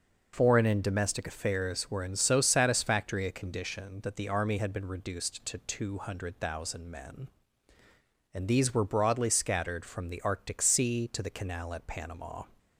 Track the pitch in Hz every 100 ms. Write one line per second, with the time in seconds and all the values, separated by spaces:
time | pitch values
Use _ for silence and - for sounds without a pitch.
0 | _ _ _ - 123 120 113 104 98 98
1 | 101 - - - 107 95 92 87 - 101
2 | 92 95 - 131 135 143 127 117 - 107
3 | - 101 95 - 92 92 90 - 98 98
4 | 107 - 98 101 107 104 104 101 95 90
5 | 95 87 - - - 85 - - 104 98
6 | - 92 90 - 85 80 82 - 85 73
7 | 67 - 135 _ _ _ _ - - _
8 | _ _ _ 98 95 123 131 120 101 110
9 | 107 120 117 - - 92 85 85 - -
10 | 87 87 104 98 - - - - 120 120
11 | 117 - 104 - 95 85 85 85 - 82
12 | 82 82 82 85 92 - _